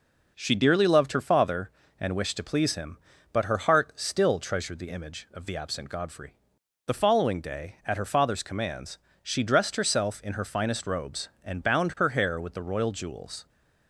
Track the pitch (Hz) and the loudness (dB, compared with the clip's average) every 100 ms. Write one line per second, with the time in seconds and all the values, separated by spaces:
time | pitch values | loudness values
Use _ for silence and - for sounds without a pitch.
0 | _ _ _ - - 110 135 175 196 156 | _ _ _ -12 0 4 6 6 6 6
1 | 135 135 - 165 95 87 95 _ _ _ | 6 -4 4 4 4 0 -6 _ _ _
2 | 95 92 98 - - 147 156 - 78 85 | -4 -2 -2 -4 -4 0 0 -2 -10 -14
3 | _ _ _ 117 101 107 - 156 - - | _ _ _ -2 2 0 4 4 4 -8
4 | - - 190 95 - 92 - 85 87 87 | -6 2 2 2 -2 -4 -4 -10 -8 -8
5 | 78 76 - - 90 85 73 - 69 87 | -10 -14 -14 -14 -8 -8 -8 -10 -8 -8
6 | 87 - 71 _ _ _ _ _ - - | -8 -10 -18 _ _ _ _ _ -6 2
7 | 208 226 139 90 78 69 82 - - 101 | 4 4 2 0 -4 -8 -10 -10 -4 -4
8 | 98 143 139 101 - 95 107 65 67 - | 0 2 2 0 -6 -4 -4 -6 -12 -18
9 | _ _ - - 110 139 202 - 202 123 | _ _ -6 -2 4 4 2 -2 0 0
10 | 104 - 104 101 101 104 110 113 - 92 | 0 -4 -8 -6 -4 -2 -2 -2 -2 -4
11 | 71 69 - _ 98 92 110 131 175 - | -4 -10 -12 _ -8 -4 0 2 0 0
12 | 165 123 95 82 87 - 87 101 113 95 | 0 2 0 0 -6 -8 -4 -2 -2 -2
13 | 87 57 50 - - _ _ _ | -8 -10 -14 -16 -18 _ _ _